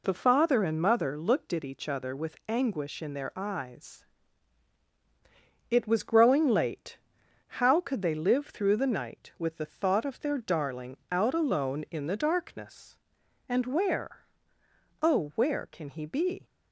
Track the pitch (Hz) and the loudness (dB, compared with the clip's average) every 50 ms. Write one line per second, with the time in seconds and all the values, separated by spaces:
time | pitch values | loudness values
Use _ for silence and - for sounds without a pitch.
0 | _ - 185 - - 254 247 277 320 330 294 220 202 160 156 156 165 190 240 208 | _ -2 -4 2 2 2 4 4 4 2 2 0 2 0 0 0 2 2 2 2
1 | 175 135 147 151 165 185 254 339 _ - 180 160 147 135 135 _ - - 143 131 | 0 -4 -4 -4 0 0 0 0 _ -4 -4 -4 -4 -8 -10 _ -6 -6 -4 -4
2 | 127 131 135 139 156 160 - - _ - 220 247 269 233 165 151 143 143 - - | -4 -6 -6 -6 -6 -8 -8 -12 _ -4 -2 0 0 0 -2 -4 -6 -6 -8 -8
3 | 160 147 143 139 135 131 _ 190 196 208 196 160 131 123 123 - - - - - | -8 -8 -6 -6 -6 -6 _ -6 -6 -6 -4 -6 -8 -8 -14 -18 -20 -20 -20 -20
4 | _ _ _ _ _ _ _ _ _ _ _ _ _ _ _ _ _ _ _ _ | _ _ _ _ _ _ _ _ _ _ _ _ _ _ _ _ _ _ _ _
5 | _ _ _ _ _ _ _ _ _ _ _ _ _ _ 233 240 233 214 226 214 | _ _ _ _ _ _ _ _ _ _ _ _ _ _ 2 2 4 2 0 0
6 | - - 226 220 233 247 269 302 320 277 220 180 135 120 98 _ _ - - _ | 0 4 6 8 8 8 6 4 4 4 4 2 2 0 -4 _ _ -20 -20 _
7 | _ _ _ _ _ _ _ _ _ _ - - 247 254 285 359 359 - 277 208 | _ _ _ _ _ _ _ _ _ _ -6 0 2 4 4 2 2 -2 -4 -2
8 | 180 170 156 156 160 185 233 285 285 - - - 208 196 208 214 262 269 220 143 | 0 -2 -2 0 2 2 2 2 0 -6 -8 -2 0 2 2 2 2 0 0 -2
9 | 123 117 - _ - - _ _ 170 165 - - 156 - _ _ - 185 190 214 | -4 -8 -10 _ -20 -20 _ _ -4 -4 -4 -4 -10 -10 _ _ 0 2 2 2
10 | 262 285 247 - - 294 294 262 214 - 175 160 147 139 127 123 123 127 131 _ | 0 -2 -8 -4 -4 -4 -4 -4 -2 -2 0 0 0 -2 -4 -6 -8 -10 -12 _
11 | _ _ 180 180 202 247 285 339 330 277 196 147 139 131 135 151 156 _ - 156 | _ _ 0 2 2 2 2 0 0 0 0 0 0 0 -2 -4 -6 _ -6 -6
12 | 143 147 190 214 302 302 339 359 - - - - 104 - - - - - - _ | -4 -4 -2 -2 0 0 0 -2 -4 -6 -12 -12 -12 -12 -16 -20 -20 -20 -20 _
13 | _ _ _ _ _ _ _ _ _ - 247 254 240 254 254 320 415 392 226 139 | _ _ _ _ _ _ _ _ _ -2 -2 -2 0 0 0 0 0 0 0 -2
14 | 104 - - - _ _ _ _ _ _ _ _ _ _ _ _ _ _ _ _ | -4 -8 -14 -20 _ _ _ _ _ _ _ _ _ _ _ _ _ _ _ _
15 | - 339 311 208 151 147 _ - 240 311 226 113 - _ - - 160 139 - 156 | 0 2 2 2 0 -2 _ 0 0 0 0 -2 -6 _ -12 -12 -12 -10 -8 -8
16 | 151 156 - 269 359 370 - - - _ _ _ _ _ | -8 -4 -2 -2 0 0 -2 -4 -12 _ _ _ _ _